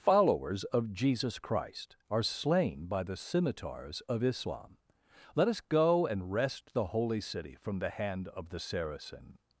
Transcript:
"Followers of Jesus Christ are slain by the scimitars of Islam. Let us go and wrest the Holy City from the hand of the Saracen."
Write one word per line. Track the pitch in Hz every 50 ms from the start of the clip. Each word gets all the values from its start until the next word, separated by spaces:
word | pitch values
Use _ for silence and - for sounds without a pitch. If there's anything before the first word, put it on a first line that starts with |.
"Followers | - 202 185 202 202 147 92 71 67 - 98 101 -
of | - - 120 117 110 98
Jesus | 92 120 139 131 107 - 123 -
Christ | - - - 113 92 - - - - - _ - _ _ _
are | 101 113 113
slain | - - - - 143 165 - 175 98 69 71 82
by | 90 98 95 92
the | 87 92
scimitars | - - - - 175 180 147 - - - 73 64 64 64 71 - - - -
of | 120 110 117
Islam. | 127 123 - - 92 71 - - - - _ _ _ _ _ _ _ - - - - -
Let | 147 180
us | 233 220 -
go | _ _ 156 156 156 165 170 175 175
and | - 107 98 90 92 95
wrest | 107 131 139 - - _ - _
the | 123 104
Holy | 87 - 110 117 113 113 107
City | - - - 90 80 71 -
from | - _ 110 98
the | 92 92 90
hand | - - 107 101 95 92 90 87
of | - 98 87 85
the | 90 85
Saracen." | - - - 90 82 76 73 69 - - - - - - - - _ _ _ _